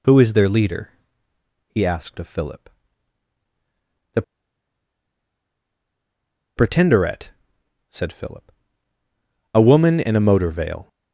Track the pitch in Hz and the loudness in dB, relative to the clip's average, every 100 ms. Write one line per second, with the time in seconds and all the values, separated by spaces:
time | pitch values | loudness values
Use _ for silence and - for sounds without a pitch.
0 | - 135 117 107 98 107 104 85 - _ | 4 4 4 2 0 0 -2 -6 -14 _
1 | _ _ _ _ _ _ _ 107 92 85 | _ _ _ _ _ _ _ -4 -2 -4
2 | - - 85 - 73 - _ _ _ _ | -10 -16 -12 -10 -10 -12 _ _ _ _
3 | _ _ _ _ _ _ _ _ _ _ | _ _ _ _ _ _ _ _ _ _
4 | _ 226 - _ _ _ _ _ _ _ | _ -8 -8 _ _ _ _ _ _ _
5 | _ _ _ _ _ _ _ _ _ _ | _ _ _ _ _ _ _ _ _ _
6 | _ _ _ _ _ - 120 165 180 110 | _ _ _ _ _ -4 -2 0 2 2
7 | 85 - - _ _ _ _ _ _ - | 0 -6 -20 _ _ _ _ _ _ -10
8 | 87 - - - _ _ _ _ _ _ | -10 -10 -18 -18 _ _ _ _ _ _
9 | _ _ _ _ _ 113 110 151 165 165 | _ _ _ _ _ 2 4 4 4 0
10 | - 110 104 98 87 80 80 82 - _ | -2 0 2 2 0 -6 -8 -10 -16 _
11 | _ | _